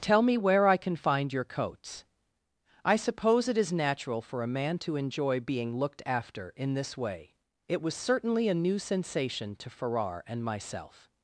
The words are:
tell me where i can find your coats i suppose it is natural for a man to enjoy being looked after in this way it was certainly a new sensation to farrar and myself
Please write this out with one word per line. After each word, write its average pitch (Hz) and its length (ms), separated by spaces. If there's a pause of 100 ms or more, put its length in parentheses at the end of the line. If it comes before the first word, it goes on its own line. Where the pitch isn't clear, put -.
tell 214 220
me 247 120
where 196 320
i 190 100
can 180 180
find 143 360
your 131 140
coats - 600 (800)
i 196 100
suppose 226 540
it 226 80
is 180 160
natural 139 480
for 123 200
a 117 60
man 139 320
to 156 160
enjoy 139 460
being 120 340
looked 139 300
after 113 500
in 135 180
this 135 220
way 95 400 (320)
it 170 140
was 160 140
certainly 233 520
a 190 60
new 180 260
sensation 131 760
to - 120
farrar 107 560
and 117 160
myself 104 680 (140)